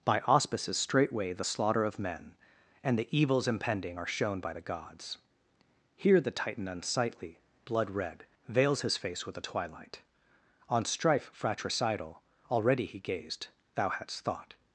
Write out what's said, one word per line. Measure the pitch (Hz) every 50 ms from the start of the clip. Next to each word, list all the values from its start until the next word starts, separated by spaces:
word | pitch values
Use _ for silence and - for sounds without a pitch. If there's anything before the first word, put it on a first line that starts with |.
| _
By | - 107 110 -
auspices | - 131 147 - - - 107 - - 95
straightway | - - - - 135 139 - - 110 98 90 90
the | 98 90
slaughter | - - - 110 107 107 113 107
of | 107 - -
men | 101 90 85 - - - - _ - _ _ _ _ _ _ _
and | - 139 120
the | 110 117 -
evils | - 147 151 131 135 127 107
Impending | 123 117 101 - 120 110 98 90 87 87
are | 87 85
shown | - - - 123 104 98 95
by | 85 82
the | 80 85
gods. | - - 90 82 82 - - - - - - - _ _ _ _ _ _ _ _ _ _ _ _ _ _ _
Here, | _ - 196 196 175
the | 135 120
Titan | - - - 117 104 - 95
unsightly | 92 92 87 - - - 131 120 120 - - - 82 82 _ _ _ _ _ _
Blood | - 113 113 110 98
red, | 95 101 92 82 73 - - _ _ _ _
veils | - 107 127 135 143 143 -
his | - 113 -
face | - - 95 87 - -
with | - -
a | 87
twilight; | - - - 101 90 82 78 - - - - - _ _ _ _ _ _ _ _ _ _ _ _ -
on | - 123 117 101
strife | - - - - 165 147 123 - -
fratricidal | - - - 113 104 - - - - - 127 113 110 90 82 80 82 - _ _ _ _ _ -
Already | 127 117 104 120 135 123 107
he | 85 - 98
gazed, | - - 95 82 76 78 - - - - _ _ _ _ _
thou | - 104
hadst | 92 - - 113 - - -
thought! | _ - 90 - - _ - _ _ _